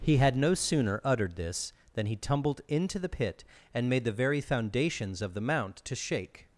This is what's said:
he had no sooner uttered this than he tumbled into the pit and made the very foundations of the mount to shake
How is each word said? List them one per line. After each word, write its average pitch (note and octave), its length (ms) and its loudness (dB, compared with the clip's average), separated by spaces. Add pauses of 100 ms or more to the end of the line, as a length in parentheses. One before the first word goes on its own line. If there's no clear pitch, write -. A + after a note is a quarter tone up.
he D3+ 160 4
had C3 180 6
no D3 200 4
sooner A#2 480 0
uttered A2+ 320 0
this E2+ 380 -6 (200)
than G#2+ 140 -2
he A2 80 -2
tumbled C#3+ 520 0
into E3+ 300 0
the F#3 120 -4
pit - 360 -4 (320)
and A#2+ 140 0
made B2+ 160 2
the A2+ 80 2
very C3+ 280 0
foundations A2+ 800 -2
of F#2+ 140 -4
the G2+ 60 -4
mount A#2 440 -2
to B2+ 120 -6
shake - 500 -6 (120)